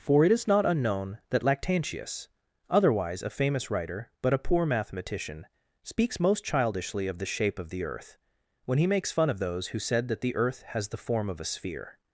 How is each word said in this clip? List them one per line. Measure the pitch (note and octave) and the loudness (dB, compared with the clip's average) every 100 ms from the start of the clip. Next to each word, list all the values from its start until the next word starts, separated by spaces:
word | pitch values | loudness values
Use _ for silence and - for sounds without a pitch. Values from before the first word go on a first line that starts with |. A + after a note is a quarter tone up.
For | - C#3+ | 4 6
it | E3 | 6
is | A#3 - | 4 4
not | G#3 | 2
unknown | G3 E3 A#2+ G2 G2 G#2 _ | 4 2 0 0 -4 -10 _
that | B2 | 0
Lactantius, | C3+ C#3 - F3+ D3 - - - - _ _ _ _ | 2 0 0 0 -2 -8 -10 -12 -14 _ _ _ _
otherwise | G3 F#3 G#2 F2 F#2 | 4 4 2 -2 -4
a | G#2+ | -6
famous | - C#3 C#3 - | -2 0 0 -2
writer | G2 E2+ F#2 A2+ _ | -4 -2 -8 -10 _
but | B2+ | 0
a | C3+ | 2
poor | - E3+ | 4 2
mathematician, | E3 A#2+ G2+ F#2+ - G2+ - D#2 - _ _ _ | 4 0 -2 -8 -6 -6 -6 -10 -14 _ _ _
speaks | - - A#3+ - | -6 0 0 2
most | F3 G#3 | 2 2
childishly | - C#3+ A#2 F#2+ - G2+ | 0 2 2 0 -4 -2
of | F#2+ F2 | -2 -4
the | F#2+ | -6
shape | - G#2 F#2+ | 0 0 0
of | E2+ | -8
the | F#2 | -6
Earth | D#2+ A#1 - _ _ _ _ _ | -6 -6 -12 _ _ _ _ _
when | - C3 | -2 2
he | F3 | 2
makes | G3 - | 0 0
fun | - D#3 | 0 2
of | G2 | 0
those | F#2 F2+ - | -2 -4 -4
who | A2 | -6
said | - A#2+ B2 | 0 -2 0
that | A2 | -2
the | B2+ - | -2 0
Earth | B2 B2 - | -2 -2 -6
has | A2+ G#2 | -6 -4
the | - | -8
form | - A#2 G#2 | -2 -2 -2
of | E2+ | -4
a | |
sphere. | D#2+ - F#2 D2 G1+ - _ | -6 -6 -6 -8 -10 -18 _